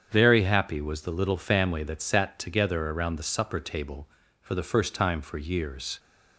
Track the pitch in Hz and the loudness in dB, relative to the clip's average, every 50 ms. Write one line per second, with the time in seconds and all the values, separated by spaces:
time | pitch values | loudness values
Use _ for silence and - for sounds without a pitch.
0 | _ _ - 107 113 120 117 113 95 95 104 98 92 - 80 73 73 76 78 78 | _ _ 4 6 8 8 8 6 6 4 2 2 2 0 -4 -4 -4 -4 -6 -6
1 | - 90 82 87 98 95 95 80 - - 107 98 95 92 85 78 76 76 78 - | -6 -6 -4 -2 0 0 -2 -2 0 2 2 2 2 0 0 -4 -4 -6 -8 -8
2 | - - - 101 98 - - - - - - 107 104 95 90 82 78 78 78 82 | -4 0 2 2 2 0 -6 -12 -12 -4 0 0 0 0 0 -2 -2 -4 -2 -2
3 | 85 85 82 76 78 - - - 107 - - 82 76 - - 80 71 71 69 71 | -2 -2 -4 -4 -6 -4 -4 -4 -4 -4 -4 -8 -6 -6 -6 -6 -6 -6 -10 -12
4 | 71 _ _ _ _ _ _ _ _ - 95 90 85 - - 117 95 - - - | -14 _ _ _ _ _ _ _ _ -4 -4 -4 -4 0 0 0 0 0 0 0
5 | 95 90 85 80 73 - - 78 73 80 90 87 80 71 65 64 - - - - | 0 0 0 -2 -6 -8 -10 -10 -6 -4 -2 -2 -4 -4 -8 -10 -10 -10 -10 -12
6 | _ _ _ _ _ _ _ | _ _ _ _ _ _ _